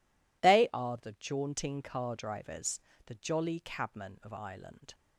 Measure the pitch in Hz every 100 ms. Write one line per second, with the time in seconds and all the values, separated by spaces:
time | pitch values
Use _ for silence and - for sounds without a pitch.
0 | _ _ _ _ 180 208 240 123 123 120
1 | 113 104 - 139 143 143 143 139 - 135
2 | 123 117 110 104 - 82 - - _ -
3 | - 120 - 160 165 165 - - 120 107
4 | 98 98 107 104 104 95 90 - - -
5 | _